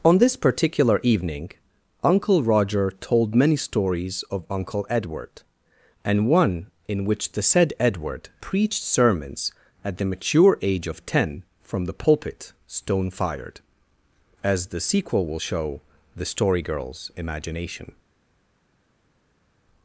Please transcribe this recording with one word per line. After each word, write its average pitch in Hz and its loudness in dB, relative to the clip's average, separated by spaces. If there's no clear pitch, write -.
On 170 6
this 247 4
particular 127 2
evening 85 0
Uncle 185 2
Roger 104 2
told 113 0
many 147 4
stories 92 -2
of 95 -6
Uncle 98 -4
Edward, 85 -6
and 104 2
one 117 2
in 98 -4
which 104 -2
the 107 -4
said 175 2
Edward 76 -2
preached 208 -2
sermons 85 0
at 98 -4
the 101 -2
mature 151 4
age 95 0
of - -10
ten 90 -2
from 92 -4
the 87 -6
Pulpit - 0
Stone 95 -4
fired, 78 -6
as 92 0
the 85 -6
sequel 120 0
will 78 -6
show, 78 -4
the 90 -6
Story 92 0
Girl's 69 -8
imagination. 82 -8